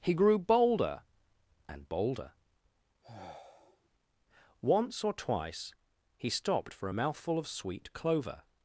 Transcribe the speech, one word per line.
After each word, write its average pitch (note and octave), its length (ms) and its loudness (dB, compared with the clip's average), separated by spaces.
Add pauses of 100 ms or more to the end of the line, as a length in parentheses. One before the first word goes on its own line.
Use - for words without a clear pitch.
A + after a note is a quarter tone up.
He F3+ 140 2
grew G#3 240 6
bolder A3 640 4 (640)
and C#2+ 180 -14
bolder. F#2+ 440 -2 (2250)
Once G3 420 2
or G#3+ 100 0
twice E2 600 -4 (440)
he B2 120 -4
stopped - 440 -2
for - 140 -8
a F#2+ 60 -4
mouthful D3 480 -2
of - 80 -6
sweet - 460 -8
clover. D#3+ 500 -2 (220)